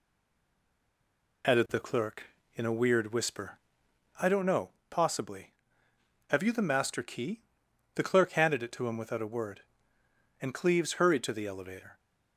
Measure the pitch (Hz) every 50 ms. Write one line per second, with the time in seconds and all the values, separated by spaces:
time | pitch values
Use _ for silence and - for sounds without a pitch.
0 | _ _ _ _ _ _ _ _ _ _ _ _ _ _ _ _ _ _ _ _
1 | _ _ _ _ _ _ _ _ - 139 127 120 113 - - 110 - - - 123
2 | 110 107 - - - - _ _ _ _ _ - 117 117 113 113 123 123 120 117
3 | 107 107 110 120 110 - - - 101 90 - _ _ _ _ _ _ _ _ _
4 | _ _ _ - 180 185 196 202 185 185 175 123 92 - _ _ _ _ - 175
5 | 165 156 - - 113 - 101 98 92 - _ _ _ _ _ _ _ _ _ _
6 | _ _ _ _ _ _ - 139 180 233 226 233 208 160 135 135 131 - - -
7 | 120 - - - 120 156 226 - _ _ _ _ _ _ _ _ _ _ _ -
8 | 143 - - 190 180 - - 160 160 156 147 120 117 120 - - 123 120 113 113
9 | 110 - 123 110 110 107 113 120 113 104 98 - _ _ _ _ _ _ _ _
10 | _ _ _ _ _ _ _ _ - 131 123 - - 180 175 175 156 - - -
11 | 175 180 165 123 - - 113 107 104 101 95 95 92 92 95 92 - - - _
12 | _ _ _ _ _ _ _